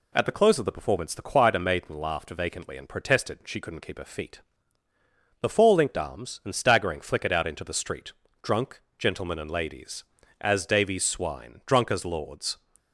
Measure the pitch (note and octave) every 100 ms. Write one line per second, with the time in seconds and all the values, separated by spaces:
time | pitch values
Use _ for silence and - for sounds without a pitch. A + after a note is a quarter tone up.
0 | _ - A#2+ - G#3+ G3+ F#2+ - - F#2
1 | E2 - - C#3+ A#2 F#2+ F2+ F2+ - D2+
2 | D#2 D2+ - F2 F2 F#2 E2 C2+ C#2 F#2
3 | - C3 - - - G#2 - D#2+ - -
4 | - - - - _ _ _ _ _ _
5 | _ _ _ _ A#2 - A3+ F#3 C#3+ E2+
6 | D2 C#2 A#2+ - G2+ - - A2+ G2 D2
7 | - B2 G2+ F2 D#2+ D2 D#2+ - - C#2+
8 | - _ _ _ - G#2+ C3+ - _ _
9 | A2+ F#2+ F2+ D#2+ D2+ E2+ D#2 B1+ - -
10 | _ _ _ _ G#2 G2+ - G#2 G2 F#2
11 | - - E2+ C2+ A#1 - - C3 A#2 G2
12 | F2+ E2 C#2+ D2 - - _ _ _